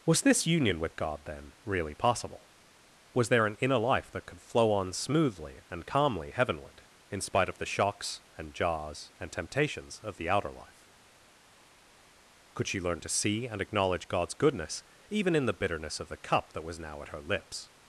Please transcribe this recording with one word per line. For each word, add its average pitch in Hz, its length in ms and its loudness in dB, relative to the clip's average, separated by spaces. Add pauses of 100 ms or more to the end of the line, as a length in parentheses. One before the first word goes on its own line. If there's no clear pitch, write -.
Was 160 180 4
this - 260 6
union 131 320 4
with 80 160 -2
God, 76 300 -4
then, 73 280 -12 (120)
really 85 280 0
possible? - 540 0 (640)
Was 123 140 4
there 113 180 6
an 104 140 -2
inner 131 180 2
life 110 340 2
that - 120 -8
could - 160 -16
flow 113 320 4
on 92 220 2
smoothly 101 680 0 (100)
and 87 160 -8
calmly 107 440 0
heavenward, 90 540 -2 (260)
in 98 100 -4
spite 92 300 0
of - 80 -12
the 98 80 -4
shocks, - 560 -2 (160)
and 78 160 -10
jars, 80 680 -2
and 87 100 -8
temptations 85 720 -6
of 107 140 -10
the 82 140 -4
outer 95 220 2
life? - 340 -18 (1700)
Could - 120 -2
she 101 140 -2
learn 87 220 -2
to 85 60 -12
see 110 380 0
and 107 160 -6
acknowledge 92 460 0
God's 87 260 -2
goodness - 480 0 (280)
even 190 260 0
in 139 100 2
the 104 80 2
bitterness 80 460 -4
of 80 80 -8
the 80 80 -10
cup - 380 -2
that 78 100 -6
was 82 160 -8
now 76 220 -10
at - 80 -12
her 76 120 -10
lips? - 480 -6 (180)